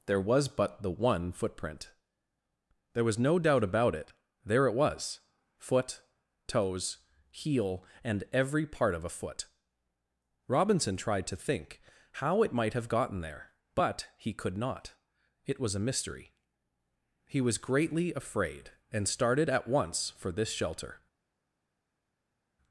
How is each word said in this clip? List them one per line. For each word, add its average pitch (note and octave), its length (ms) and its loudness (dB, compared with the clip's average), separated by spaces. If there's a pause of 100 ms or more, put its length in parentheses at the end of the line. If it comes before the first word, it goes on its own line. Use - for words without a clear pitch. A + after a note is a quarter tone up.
There G2 160 2
was B2+ 260 2
but - 340 -2
the F#2+ 100 -2
one F2+ 400 0
footprint. - 600 -8 (1000)
There A#2 100 0
was A2+ 160 2
no D3 200 4
doubt D3 240 4
about G#2 320 2
it, D#2 160 -10 (340)
there B2 220 4
it G#2+ 60 2
was, A#2+ 480 0 (360)
foot, - 440 -2 (460)
toes, F#2+ 580 -2 (240)
heel G2+ 560 -2 (180)
and G#2 300 -2
every C#3 320 2
part A#2 280 0
of E2 120 -6
a E2+ 40 -4
foot. - 360 -8 (1040)
Robinson D3+ 500 2
tried G2+ 300 -2
to F#2+ 100 -6
think - 420 -4 (340)
how F3+ 300 2
it - 80 2
might A2+ 220 0
have A#2 160 -4
gotten A2 320 0
there, D#2 300 -10 (220)
but - 440 -2
he A2 160 -6
could F#2+ 240 -4
not. A2 360 -6 (520)
It - 140 -4
was G#2+ 160 -2
a G2+ 100 -2
mystery. - 460 -6 (960)
He C#3+ 120 -2
was A#2+ 180 2
greatly D#3 560 0
afraid E2+ 580 -4 (200)
and G2+ 160 -2
started C3 420 2
at C3 180 0
once A2+ 420 0
for - 240 -6
this A2 180 -2
shelter. - 500 -6 (1700)